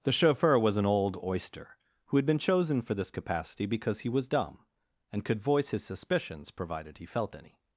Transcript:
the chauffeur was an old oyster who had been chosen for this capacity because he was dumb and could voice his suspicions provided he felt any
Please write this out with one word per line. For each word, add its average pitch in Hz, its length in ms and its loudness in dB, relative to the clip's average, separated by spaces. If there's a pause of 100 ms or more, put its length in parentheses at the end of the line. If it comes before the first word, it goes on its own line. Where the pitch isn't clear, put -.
the 135 80 2
chauffeur 151 460 4
was 110 200 4
an 101 80 2
old 101 380 2
oyster 90 540 -6 (300)
who 139 100 2
had 139 80 2
been 151 140 2
chosen 165 420 2
for - 140 -4
this 95 160 -4
capacity 90 560 -4
because 107 320 -2
he 120 100 -4
was 127 180 -2
dumb 98 400 -4 (460)
and 104 140 -4
could 107 160 0
voice 143 280 2
his 104 140 -2
suspicions - 680 -6
provided 80 460 -8
he 87 80 -12
felt 107 300 -4
any 76 260 -20 (160)